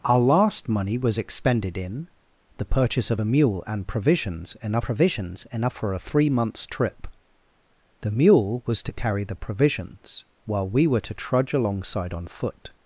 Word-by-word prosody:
Our 120 0 +4
last 145 - +4
money 105 0 -1
was 115 -3 +1
expended 110 -5 0
in 110 - -7 0.5
the - - -5
purchase 125 -2 +1
of 110 -1 0
a 110 - -1
mule 120 - +2
and 100 -2 -6
provisions 100 - 0
enough 110 +1 -2
provisions 110 - 0
enough 120 +2 -2
for 105 -3 -4
a 95 - -4
three 150 - +2
months 115 -5 +1
trip. - - -4 0.9
The 105 - -3
mule 120 - +5
was 115 -3 +2
to - - -7
carry 100 -4 -3
the 110 - -8
provisions 140 +7 -2 0.2
while 100 -3 -2
we 140 +10 +4
were 120 -8 +1
to - - -8
trudge 130 +1 -1
alongside 100 -6 -1
on 85 0 -8
foot. - - -8
115 Hz, 170 wpm, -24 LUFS, 100-130 Hz, 0.9 s, mule